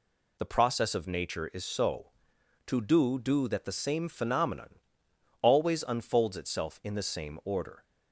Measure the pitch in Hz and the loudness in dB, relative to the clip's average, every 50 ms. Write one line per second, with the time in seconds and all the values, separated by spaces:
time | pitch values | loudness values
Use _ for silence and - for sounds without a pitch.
0 | _ _ _ _ _ _ _ _ - - - - 120 123 - - 117 107 - 95 | _ _ _ _ _ _ _ _ -8 0 4 4 4 4 4 0 -2 0 -2 -4
1 | 82 95 90 87 87 - - 85 80 76 - 92 - - - - 120 98 67 - | -4 -2 -4 -4 -4 -4 -4 -6 -6 -6 -6 -10 -10 -6 -2 0 0 0 0 -4
2 | - - _ _ _ _ _ _ _ _ _ _ _ - 135 123 110 104 156 170 | -10 -18 _ _ _ _ _ _ _ _ _ _ _ -4 -2 -2 2 4 4 4
3 | 139 120 127 131 110 135 139 147 135 113 101 98 _ - - - - 139 151 160 | 4 2 0 -2 -2 0 0 0 0 -2 -2 -4 _ -6 -8 -6 -4 -4 -2 -2
4 | 170 165 - - 117 117 127 139 170 135 90 65 - - - - _ _ _ _ | -4 -6 -4 -4 -2 0 0 0 0 -2 -2 -8 -10 -18 -20 -20 _ _ _ _
5 | _ _ _ _ _ _ _ _ - 120 135 151 156 170 165 156 - - 120 117 | _ _ _ _ _ _ _ _ 6 8 8 8 6 2 0 0 -2 -4 -4 -4
6 | - - - 120 113 107 95 87 76 - - - 82 78 - - - 104 104 104 | -2 2 2 4 4 2 -2 -6 -8 -6 -4 -4 -4 -4 -6 -10 -8 -6 -4 -4
7 | 95 - - - 78 73 73 - _ 98 101 92 82 - - - _ _ _ _ | -4 -4 -6 -6 -8 -8 -10 -10 _ -4 -4 -4 -4 -6 -14 -20 _ _ _ _
8 | _ _ | _ _